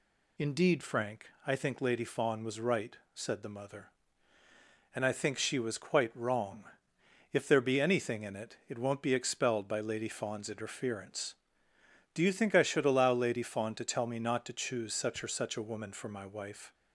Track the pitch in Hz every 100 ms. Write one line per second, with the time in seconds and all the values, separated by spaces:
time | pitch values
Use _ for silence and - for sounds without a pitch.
0 | _ _ _ - 147 139 180 147 - 127
1 | 104 110 - _ - 135 143 120 131 117
2 | 117 - 113 110 110 107 120 117 117 -
3 | _ - - 104 107 101 101 104 - _
4 | _ _ _ _ _ - - _ _ 127
5 | 131 127 156 127 - 135 113 - - 151
6 | 117 123 117 127 101 107 - - _ _
7 | _ _ _ 143 - 139 123 135 151 180
8 | - 110 104 98 117 - _ 120 127 139
9 | 143 127 - - 123 110 98 107 107 110
10 | 110 - 104 104 104 101 110 - 127 107
11 | 92 - - - _ _ _ _ _ _
12 | _ - 180 185 220 180 - 160 139 131
13 | 127 123 120 123 117 127 110 110 120 -
14 | 117 117 113 120 - - - 123 110 -
15 | 123 - 117 - 120 - 107 110 104 98
16 | 113 101 98 104 101 104 - _ _